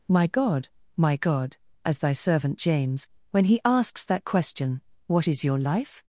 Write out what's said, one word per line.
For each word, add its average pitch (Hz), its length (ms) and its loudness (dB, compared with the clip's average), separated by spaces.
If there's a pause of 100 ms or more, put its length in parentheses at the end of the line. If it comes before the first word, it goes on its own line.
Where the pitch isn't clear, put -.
My 175 200 4
God, 185 400 -2 (300)
my 156 180 2
God, 139 420 -2 (280)
as 156 140 -2
thy 143 140 0
servant 143 440 0
James, 135 500 -2 (240)
when 196 140 2
he 220 180 4
asks 247 420 0
that - 200 -2
question, 135 560 -2 (260)
What 170 220 2
is 147 160 -2
your 135 160 0
life? 160 440 -4 (140)